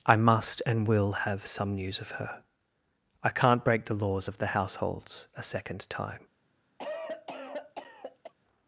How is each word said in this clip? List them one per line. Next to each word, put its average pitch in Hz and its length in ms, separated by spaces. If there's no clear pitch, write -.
I 117 100
must 110 500
and 113 220
will 104 240
have 98 340
some 101 300
news 95 240
of - 120
her. - 320
I - 60
can't 120 360
break 113 220
the 117 80
laws 101 360
of 101 100
the 104 100
households - 880
a - 80
second - 460
time. 101 300